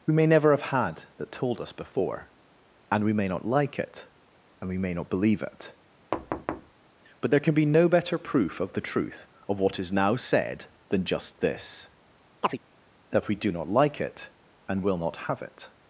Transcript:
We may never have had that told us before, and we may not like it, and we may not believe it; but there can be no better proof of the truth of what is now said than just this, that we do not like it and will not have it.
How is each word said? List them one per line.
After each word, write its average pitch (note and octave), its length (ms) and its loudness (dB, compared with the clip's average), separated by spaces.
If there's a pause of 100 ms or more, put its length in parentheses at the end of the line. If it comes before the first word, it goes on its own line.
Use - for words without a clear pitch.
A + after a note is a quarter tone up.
We D#3 80 2
may D#3+ 100 6
never D#3 260 8
have C#3+ 180 2
had F3 340 0 (140)
that - 140 -8
told B2 300 -2
us D#2 100 -8
before, - 600 -6 (600)
and G#2 120 2
we G#2+ 100 2
may G#2 140 0
not F2+ 180 -4
like C#3 320 0
it, - 300 -8 (520)
and F#2+ 80 -8
we F#2 100 -4
may F#2 180 -2
not E2+ 160 -6
believe G2+ 320 2
it; - 300 -10 (1500)
but A#2 100 -2
there C#3+ 120 4
can D#3+ 120 2
be D3+ 120 4
no D#3+ 240 6
better E3+ 280 2
proof - 440 0
of F#2+ 100 -4
the - 80 -2
truth - 480 -6 (220)
of G2+ 100 -2
what G2 200 0
is F#2 120 -4
now G2 240 2
said C2+ 500 0 (220)
than F#2+ 160 0
just - 380 -2
this, - 480 -2 (1200)
that - 180 0
we G#2 60 2
do G2+ 160 0
not E2 180 -6
like C#3+ 320 2
it - 280 -8 (380)
and G2 160 -4
will F#2+ 140 0
not - 300 -6
have C3+ 140 -6
it. - 280 -10 (200)